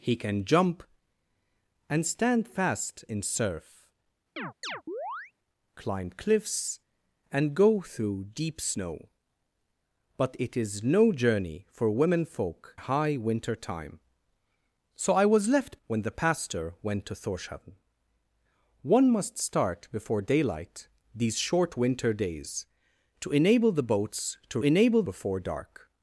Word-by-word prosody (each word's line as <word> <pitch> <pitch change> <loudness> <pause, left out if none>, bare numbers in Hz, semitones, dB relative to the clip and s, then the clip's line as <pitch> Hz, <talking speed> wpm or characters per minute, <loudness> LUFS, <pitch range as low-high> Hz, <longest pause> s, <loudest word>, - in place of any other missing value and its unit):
He 120 - +1
can 100 -3 -3
jump 170 - +4 1.1
and 160 +2 0
stand 225 +6 +2
fast 190 -2 -2
in 105 -3 -5
surf, 90 - -4 1.8
climb 95 -2 -6
cliffs, 210 - 0 0.5
and 145 +1 0
go 205 +3 +6
through 100 - -6
deep 155 +2 -5
snow. - - -4 1.1
But 130 -1 -1
it 125 0 -4
is 105 -4 -3
no 205 - +6
journey 100 - 0
for 115 - -1
women 160 +9 +3
folk 85 - -7
high 145 +3 0
winter 115 -1 -2
time.' 80 -5 -10 0.9
So - - +1
I 195 +1 +6
was 215 +1 +5
left 280 0 +1
when 110 -1 -2
the - - -5
Pastor 85 - -2
went 105 -2 -4
to - - -8
Thorshavn. - - -9 1.1
One 250 +6 +6
must 210 -7 0
start - - -1
before 110 -2 -3
daylight 130 - -1 0.3
these 110 -1 -1
short 175 +3 +1
winter 125 -1 +1
days 85 -9 -5 0.5
to - - -7
enable 220 +11 +6
the 145 -7 -1
boats 105 -1 -1
to - - -2
enable 220 +10 +6
before 95 - -4
dark. 90 - -9
130 Hz, 120 wpm, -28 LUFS, -, 1.8 s, go